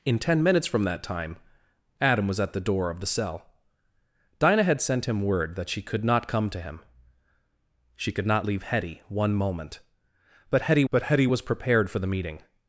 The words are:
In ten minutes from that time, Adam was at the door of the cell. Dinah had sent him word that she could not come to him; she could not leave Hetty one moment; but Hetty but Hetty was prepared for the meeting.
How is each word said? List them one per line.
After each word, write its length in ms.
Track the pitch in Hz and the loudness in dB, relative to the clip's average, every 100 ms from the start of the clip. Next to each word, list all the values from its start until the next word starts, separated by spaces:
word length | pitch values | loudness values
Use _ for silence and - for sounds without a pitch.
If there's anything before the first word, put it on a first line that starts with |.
In 140 | 143 113 | 0 -2
ten 240 | - 160 | 2 2
minutes 240 | 170 180 | 4 2
from 180 | - 113 | 2 0
that 180 | 98 87 | 0 -2
time, 340 | - 90 80 80 - _ _ _ _ _ | -6 -8 -8 -12 -18 _ _ _ _ _
Adam 280 | 139 117 98 | 2 2 2
was 120 | 95 | 0
at 140 | 98 | -2
the 80 | 98 | -2
door 280 | 92 95 87 | -2 0 -2
of 100 | 85 | -4
the 80 | - | -4
cell. 400 | - 101 85 - _ _ _ _ _ _ _ _ _ | -4 -4 -8 -14 _ _ _ _ _ _ _ _ _
Dinah 240 | 156 214 | 4 4
had 180 | 185 143 | 4 2
sent 240 | - 127 | 0 0
him 160 | 120 107 | 0 0
word 340 | 101 95 80 | 2 0 0
that 140 | 90 87 | -6 -6
she 140 | - | -8
could 200 | - 107 | -4 -2
not 240 | 113 120 - | 0 0 0
come 220 | 113 107 | -2 -2
to 120 | 90 | -4
him; 180 | 82 78 - _ _ _ _ _ _ _ _ _ _ | -10 -14 -18 _ _ _ _ _ _ _ _ _ _
she 160 | - - | -6 -4
could 140 | 98 | -2
not 220 | 101 107 | 0 0
leave 180 | 92 98 | 0 -4
Hetty 400 | - 117 90 78 _ | -2 -4 -4 -10 _
one 260 | 101 104 | -2 0
moment; 460 | 101 98 87 78 - _ _ _ _ _ _ _ | 2 0 -4 -10 -16 _ _ _ _ _ _ _
but 100 | 131 | 0
Hetty 240 | - 147 139 | 4 2 4
but 100 | 123 | 0
Hetty 260 | - 143 127 | 2 2 4
was 160 | 127 | 2
prepared 480 | - 117 127 117 95 | -2 -4 2 2 2
for 80 | 101 | -2
the 80 | 95 | -2
meeting. 340 | 95 85 78 _ _ | -4 -4 -10 _ _